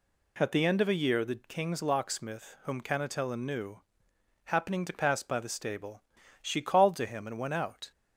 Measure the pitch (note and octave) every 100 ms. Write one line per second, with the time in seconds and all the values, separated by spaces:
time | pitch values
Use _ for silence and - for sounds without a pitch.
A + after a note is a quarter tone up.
0 | _ _ _ - C#3 D3+ E3 F#3+ G3+ F#3
1 | C#3+ A#2 A#2 B2 - - E3 E3+ D#3 C#3
2 | - - A2+ A2 - - - C3 - C#3+
3 | C#3+ - C3 A#2+ C3 C#3 G2+ G#2 _ _
4 | _ _ _ _ - E3+ - F#3 F3+ -
5 | D3+ C3+ - B2 A#2 - A2+ G#2 G2+ G#2+
6 | _ _ - - - D3+ D3 F#3 G3 D#3+
7 | A2 A2+ G#2+ A2+ C3+ D#3+ A2 - - _
8 | _